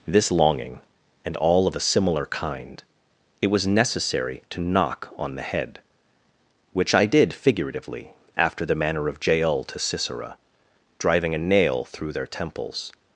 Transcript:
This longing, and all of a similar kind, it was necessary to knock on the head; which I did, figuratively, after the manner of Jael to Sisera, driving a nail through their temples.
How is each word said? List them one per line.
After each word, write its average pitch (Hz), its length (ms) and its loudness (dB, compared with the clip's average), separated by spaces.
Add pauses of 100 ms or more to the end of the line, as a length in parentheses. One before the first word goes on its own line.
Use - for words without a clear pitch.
This 95 240 4
longing, 73 480 2 (440)
and 82 140 -6
all 90 300 4
of 80 80 -2
a 73 100 -4
similar 85 400 2
kind, - 580 -8 (560)
it 101 120 2
was 98 160 2
necessary 80 840 0
to 90 120 -8
knock 87 540 0
on 69 200 -8
the 65 80 -8
head; 65 360 -6 (960)
which 92 220 2
I 101 100 6
did, 107 280 4
figuratively, 69 760 -2 (240)
after 82 300 0
the 78 100 2
manner 76 320 0
of - 180 -6
Jael 80 400 2
to - 120 -12
Sisera, - 600 -6 (600)
driving 85 380 2
a 80 100 -2
nail 85 400 4
through - 280 -8
their 67 140 -6
temples. - 680 -10 (220)